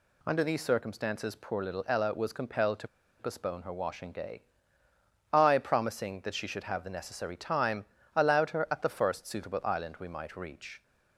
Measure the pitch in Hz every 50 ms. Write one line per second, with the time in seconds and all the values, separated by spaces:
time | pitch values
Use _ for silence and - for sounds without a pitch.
0 | _ _ _ _ _ - - 165 156 151 160 143 - - 123 113 - 113 101 -
1 | - 110 107 - - 107 - - - - 113 101 95 92 87 95 - - 123 110
2 | 107 107 104 110 113 107 - - 131 117 - 120 110 104 104 - - - _ _
3 | _ _ _ _ - 120 - - - 95 87 87 87 95 90 90 92 82 - -
4 | 92 87 - 90 82 - 58 - _ _ _ _ _ _ _ _ _ _ _ _
5 | _ _ _ _ _ _ - 151 156 151 143 135 - - 147 120 113 113 - -
6 | 113 101 95 95 - 104 - - - 101 - 101 - - 101 90 90 95 92 87
7 | - - - - - 87 87 - - - 165 147 127 113 107 104 98 _ _ _
8 | _ _ _ 160 151 151 147 147 156 - - 160 156 - 151 - - 156 - -
9 | 113 95 90 - - - - 107 92 95 95 95 - - 95 82 85 82 82 -
10 | 95 87 85 78 80 80 - 95 92 80 69 - - - - - _ _ _ _
11 | _ _ _